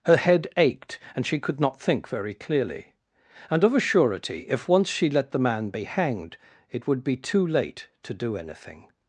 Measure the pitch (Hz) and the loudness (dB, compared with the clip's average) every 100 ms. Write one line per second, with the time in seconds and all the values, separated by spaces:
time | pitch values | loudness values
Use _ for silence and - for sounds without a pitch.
0 | - 165 - 175 151 - 151 - - - | 6 4 6 2 2 2 2 2 -16 -18
1 | - - 127 151 - 143 139 - - 135 | -10 -6 -4 -2 -4 0 -2 0 -2 -2
2 | - 113 101 101 - 147 110 69 - _ | -2 -8 -6 -10 -2 -2 0 -6 -14 _
3 | _ _ _ - - 165 208 262 - 190 | _ _ _ -20 -2 4 4 4 2 4
4 | 127 95 - 82 - 135 - 180 196 - | 4 0 -6 -10 -4 -4 2 2 2 0
5 | 160 143 135 135 127 110 107 110 98 - | 0 0 0 0 0 0 -4 -6 -6 -2
6 | 165 107 82 - _ _ _ 120 131 135 | -2 -4 -8 -16 _ _ _ -8 -2 -2
7 | 135 131 - 202 175 156 80 - - _ | -2 -4 0 0 2 0 -2 -10 -20 _
8 | - 101 120 101 80 76 - 80 - _ | -14 -8 -6 -6 -8 -14 -18 -20 -20 _